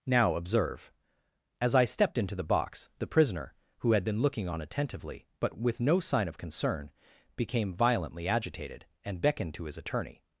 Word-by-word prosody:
Now, 125 -4 +4
observe. 90 +4 0 0.7
As 125 +1 +3
I 130 -1 +8
stepped 195 - +3
into 100 -4 -1
the 95 - -4
box, - - -1
the - - -3
prisoner, 100 - +2 0.3
who 115 - +2
had 105 -3 +3
been 110 +3 -1
looking 140 -9 0
on 85 -2 -4
attentively, 140 - -6
but - - -2
with 120 +1 -1
no 150 +10 +4
sign 130 - +3
of 80 - -9
concern, 80 -2 -1 0.4
became 115 -5 -1
violently 95 -5 +1
agitated, 115 +1 -3 0.2
and 95 -4 -6
beckoned 95 - +1
to 85 - -8
his 75 - -6
attorney. - - -5
110 Hz, 175 wpm, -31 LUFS, 90-125 Hz, 0.7 s, I